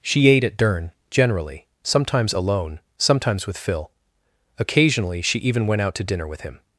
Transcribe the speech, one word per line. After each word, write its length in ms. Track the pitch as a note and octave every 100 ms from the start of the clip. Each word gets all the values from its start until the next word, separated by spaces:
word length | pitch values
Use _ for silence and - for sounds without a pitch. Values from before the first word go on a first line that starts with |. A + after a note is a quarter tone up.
She 260 | - C#3+ C#3
ate 160 | C3+
at 140 | A#2+ -
dern 340 | A2 F2 E2+ _ _
generally, 560 | - B2+ G2 D2+ C#2 _ _
sometimes 500 | - - C#3 C3+ A2
alone, 460 | F#2+ F#2 G2+ E2 D#2 _ _
sometimes 480 | - C#3 - G2
with 120 | - F#2+
Phil. 340 | - E2 D#2 _ _ _ _ _ _ -
Occasionally 640 | B2 D3+ D#3 A#2+ F2+ F2
she 180 | - B2
even 280 | B2+ A#2+ G#2+
went 140 | G#2
out 140 | G2+ -
to 80 |
dinner 240 | F#2 F#2 D#2
with 120 | D#2
him. 200 | D#2+ B1+ _